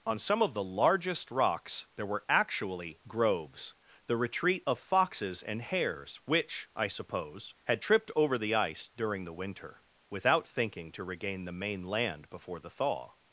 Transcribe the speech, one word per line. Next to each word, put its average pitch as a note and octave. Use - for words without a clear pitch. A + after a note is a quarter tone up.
On A2
some G#3
of D#3
the G2+
largest D#3+
rocks A2+
there G#2+
were G2+
actually F#2+
groves, G2
the A#2
retreat E3+
of C3
foxes C#3+
and A2
hares, G#2+
which, -
I G#2+
suppose, F#2
had A2+
tripped -
over C#3+
the G#2+
ice F2+
during G#2
the E2
winter, F#2
without C3
thinking F#2+
to G2+
regain F#2
the F2
main G2
land F#2
before F2
the D#2+
thaw. G#2+